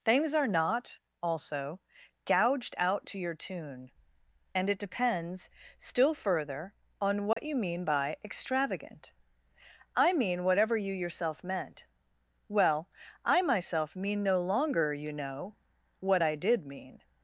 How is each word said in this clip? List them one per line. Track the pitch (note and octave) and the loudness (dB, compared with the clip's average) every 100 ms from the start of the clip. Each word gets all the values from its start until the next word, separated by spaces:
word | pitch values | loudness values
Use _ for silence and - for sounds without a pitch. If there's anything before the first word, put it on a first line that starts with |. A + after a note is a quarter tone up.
Things | - B3+ D#4 | 4 2 2
are | D4+ C4+ | 0 2
not, | E3+ D#3+ A#3 - - _ _ | 2 2 -2 -6 -18 _ _
also, | F3 E3 - C#3+ C#3 F3+ _ - - _ | -2 -2 -2 -4 -6 -10 _ -20 -20 _
gouged | - F3+ A3+ C#4 - - | 0 4 4 0 -4 -2
out | F3+ G3 | 0 0
to | - G3 | -4 -6
your | F3 | -6
tune, | D#3+ - F#3 D3+ B2+ B2+ _ _ _ _ _ _ | -6 -8 -6 -8 -12 -14 _ _ _ _ _ _
and | F#3 F#3+ | -2 0
it | G3+ | -2
depends, | G3 - B3 F#3 E3+ F#3 - - - - | -4 0 0 0 -4 -6 -8 -12 -20 -8
still | - - C#4+ | -4 4 4
further, | D4+ G3+ E3+ D3 C#3 F#3 _ _ _ | 4 2 2 0 -6 -8 _ _ _
on | G3 G3+ G3+ | 0 0 0
what | A3+ | -2
you | D4+ | 0
mean | C#4 F#3 F3 | -2 -2 -2
by | E3 D3 C#3 - | 0 0 0 -4
'extravagant.'" | G#3 - - C4 C4+ F#3+ - - - _ _ _ _ _ - - - | -6 -4 0 0 0 -4 -8 -16 -20 _ _ _ _ _ -20 -20 -6
"I | - D#4 | 2 4
mean | F4+ G3+ F3+ | 4 2 2
whatever | F3+ F#3 A3 | 2 4 4
you | A3+ G3 | 0 -2
yourself | F#3+ F3 - E3 D#3 | -2 -4 -2 -4 -4
meant." | F3+ F#3 C#3+ - - _ _ _ _ _ _ | -4 -4 -4 -12 -20 _ _ _ _ _ _
"Well, | G#3 F3 D3+ E3+ - - - | 2 4 2 -4 -20 -20 -6
I | - D#4 | 2 2
myself | F4+ G#3 - D#3+ D#3 | 4 0 0 -2 -2
mean | F#3 G3 G#3 | -4 -4 -2
no | G3+ F#3 | 2 0
longer, | F3+ G#3+ D#4 F#3+ D3+ | 2 0 0 0 0
you | D3 D3+ | -2 -6
know, | D3+ C#3 C3+ G3 - _ _ _ _ | -6 -6 -6 -10 -14 _ _ _ _
what | F#3+ F#3 | 2 4
I | D#3+ | 4
did | D#3 F3+ A#3 | 2 0 0
mean." | C#3+ C#3 C3 - _ _ | -2 -14 -16 -20 _ _